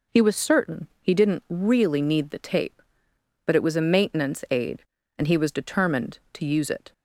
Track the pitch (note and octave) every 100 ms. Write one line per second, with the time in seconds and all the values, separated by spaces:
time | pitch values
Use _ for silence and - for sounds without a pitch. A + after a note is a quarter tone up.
0 | _ A#3 G#3+ - - D4+ - D#3+ D#3+ _
1 | - F3+ G#3 F3 _ F3 G3+ B3 G3 C#3+
2 | D3 D#3 D3 - - F3+ - _ _ _
3 | _ _ _ _ - D#3+ D#3+ D#3+ D#3+ F#3
4 | G3+ D#3+ C#3 - - B2+ A2+ - _ _
5 | _ - D3+ E3+ D3+ - - - F#3 C3+
6 | A#2 - _ - D3 D3+ D3 - - _